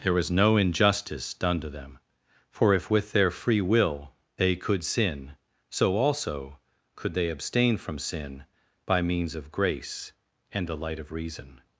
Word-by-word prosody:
There 95 - +2
was 90 0 +1
no 105 +4 +5
injustice 100 +2 +2
done 90 -1 0
to 75 - -7
them, 70 -2 -14 0.5
for 100 - +4
if 95 -2 0
with 105 -1 +2
their 100 -4 +5
free 105 +4 +1
will 90 -9 +1 0.3
they 95 -1 +3
could 95 0 -1
sin, 75 - -1 0.4
so 95 - +1
also 85 - -1 0.4
could - - -5
they 90 -2 0
abstain 115 - +1
from 75 - -8
sin 70 -3 -6 0.4
by 90 -1 +3
means 85 -2 -1
of 75 -2 -10
grace - - -3 0.4
and 100 -3 -2
the 85 -1 -5
light 80 +1 -6
of 80 0 -12
reason. 80 -5 -9
85 Hz, 165 wpm, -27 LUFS, 75-100 Hz, 0.5 s, no